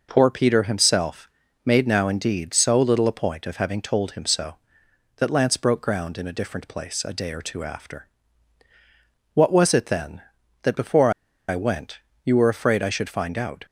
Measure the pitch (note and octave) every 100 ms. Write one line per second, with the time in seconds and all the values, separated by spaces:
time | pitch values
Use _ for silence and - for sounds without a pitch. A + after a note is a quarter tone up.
0 | _ - C3 - B2+ A2+ G#2+ G#2+ - G#2
1 | D#2+ - - _ _ _ - A#2+ B2+ G#2
2 | G2 G2 A#2 G2 E2 - - A#2+ B2+ A#2
3 | A2+ - G2 D#2+ F#2 - F#2 G2+ - G#2+
4 | G2 - - - D#2 - _ _ _ _
5 | _ _ C3 C#3+ B2+ - B2 A#2 - G2+
6 | E2 E2+ F2+ E2+ G2 F#2 - E2+ D#2+ -
7 | - F2+ F2 D#2+ - F2+ D#2 D2+ - D2
8 | - _ _ _ _ _ _ _ _ _
9 | _ _ _ - D#3 F3+ F3 C#3 - F2
10 | D2+ E2+ _ _ _ _ B2+ A#2 C3 D#3
11 | B2 G#2 _ _ - F2+ A2+ E2 - -
12 | _ _ - B2 A#2 A2+ B2 G#2+ G2 -
13 | G2 - F2 F2 A2+ C#2 -